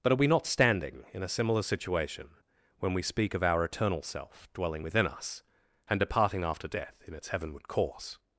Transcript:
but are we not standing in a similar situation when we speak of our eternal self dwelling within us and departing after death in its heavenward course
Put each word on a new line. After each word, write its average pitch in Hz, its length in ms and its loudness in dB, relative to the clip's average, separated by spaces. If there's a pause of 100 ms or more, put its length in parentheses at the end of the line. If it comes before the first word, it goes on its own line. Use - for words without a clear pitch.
but 127 100 4
are 131 40 4
we 143 100 4
not 156 200 4
standing 90 640 2
in 95 100 -8
a 92 80 -4
similar 113 320 2
situation 85 680 -2 (500)
when 95 140 0
we 92 80 0
speak 107 320 -2
of 90 100 0
our 85 220 4
eternal 90 360 0
self - 520 -12
dwelling 80 300 -2
within 85 260 2
us - 340 -8 (480)
and 101 100 2
departing 98 440 2
after 82 240 -4
death - 260 -6 (140)
in 80 60 -10
its - 160 -12
heavenward 85 380 -6
course - 520 -4 (180)